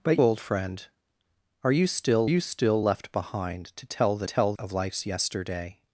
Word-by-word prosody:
But 160 -1 +4
old 115 -3 +5
friend, 95 -2 -4 0.8
are 130 - +4
you 180 +6 +4
still 115 -9 +2
you 175 +8 +3
still 110 -9 +1
left 100 -2 0
behind 90 -1 -5
To - - -13
tell 100 +1 +1
the 100 -2 -5
tell 100 +2 +1
of 105 - -10
life's 95 +2 -3
yesterday 95 -1 -3
100 Hz, 170 wpm, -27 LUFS, 95-115 Hz, 0.8 s, old